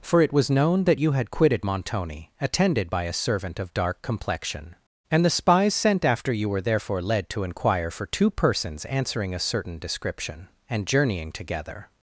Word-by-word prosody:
For 170 - +3
it 155 -3 +4
was 145 -1 +3
known 160 +8 +3
that 170 -5 +4
you 155 +1 +2
had 130 -3 -1
quitted 155 -9 +3
Montoni, 95 -5 -5
attended 135 - +1
by 90 -1 -2
a 85 0 -5
servant 90 -2 -2
of 95 -3 -7
dark 90 0 -2
complexion; 90 - -5 0.3
and 160 +2 +4
the 175 - +5
spies 190 +5 +5
sent 200 -5 +3
after 125 0 +2
you 105 -1 -2
were 100 -1 -2
therefore 105 -3 -1
led 100 +1 -2
to 100 - -3
inquire 90 -2 -1
for 100 +4 -7
two 205 - +2
persons 85 - -1
answering 120 -8 -3
a 90 - -6
certain 85 0 -2
description, 80 +3 -6 0.2
and 105 -5 -3
journeying 105 - +1
together. - - -8
110 Hz, 185 wpm, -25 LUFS, 90-150 Hz, 0.3 s, the